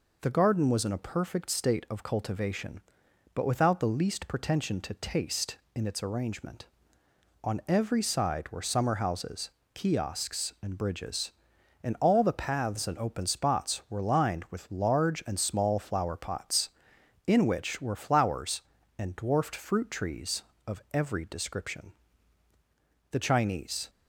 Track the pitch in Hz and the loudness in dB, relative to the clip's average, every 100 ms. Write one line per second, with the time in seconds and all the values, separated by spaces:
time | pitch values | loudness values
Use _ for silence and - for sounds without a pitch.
0 | _ _ 131 160 196 196 139 117 107 98 | _ _ 0 4 4 6 4 4 2 -2
1 | - 170 180 175 - - 127 113 - 110 | -2 -2 0 -4 -4 0 2 0 -2 -8
2 | - 113 - 95 101 98 - - _ _ | -2 -2 -2 -2 -2 -2 -8 -12 _ _
3 | _ _ _ - - 127 165 180 113 117 | _ _ _ -2 -2 4 4 4 0 2
4 | 190 - - 127 - 156 - 95 - - | 0 -2 -6 -4 0 0 2 -4 -4 -8
5 | - 165 90 - - - _ 123 107 - | -2 -2 -2 -4 -6 -10 _ -4 -2 -2
6 | 98 113 123 104 - - - _ _ _ | -4 -2 -2 -4 -10 -14 -20 _ _ _
7 | _ _ _ _ 110 110 - 190 220 240 | _ _ _ _ -2 -2 2 2 4 0
8 | 202 - 98 78 - 95 - 131 123 104 | 2 2 2 0 -4 -8 0 2 2 2
9 | 98 87 - - - _ _ - 196 135 | 0 0 -6 -10 -12 _ _ -4 0 2
10 | 73 87 - - - - 101 95 104 90 | 0 -4 -6 -6 -6 -6 -8 -2 -2 -2
11 | - - - _ _ _ _ _ 120 110 | -6 -6 -8 _ _ _ _ _ -4 2
12 | 156 214 202 - - 139 120 104 - 85 | 6 6 4 0 -2 0 0 -2 -4 -2
13 | 113 - 92 - 143 120 - - _ 104 | -4 -2 -4 0 2 2 -2 -8 _ -4
14 | 98 151 135 85 - 92 - 95 104 139 | 2 4 2 0 -6 -12 -8 0 2 4
15 | 160 156 - 101 - 104 101 104 - 98 | 2 0 -4 -2 0 2 2 2 0 -2
16 | 87 82 - 87 - - - _ _ _ | -2 -4 -6 -8 -2 -2 -2 _ _ _
17 | _ _ - 226 135 87 - - 120 104 | _ _ 2 4 4 2 -2 -6 -4 -6
18 | - 147 117 65 - - _ _ _ - | 4 6 6 0 -4 -8 _ _ _ -6
19 | 95 92 113 147 - - - 208 233 - | -6 -4 2 2 0 -10 -2 -2 0 -4
20 | 87 64 82 - - _ - 98 _ 143 | -4 -4 -6 -6 -8 _ -10 -10 _ -2
21 | 143 98 80 - - 101 - - 101 - | -2 -4 -6 -8 -6 -6 -8 -12 -14 -20
22 | _ _ _ _ _ _ _ _ _ _ | _ _ _ _ _ _ _ _ _ _
23 | _ 131 - 127 107 90 - - - _ | _ -2 4 4 4 -2 -6 -8 -8 _